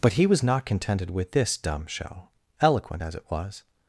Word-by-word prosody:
But 120 -3 +6
he 175 - +6
was 195 -5 +5
not 130 +2 +2
contented 95 -2 -2
with 90 0 -4
this 125 -8 +3
dumb 75 0 -5
show, 90 +3 -9 0.3
eloquent 85 +3 +3
as 80 0 -7
it - - -12
was. 90 +5 -7
95 Hz, 200 wpm, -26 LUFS, 85-125 Hz, 0.3 s, But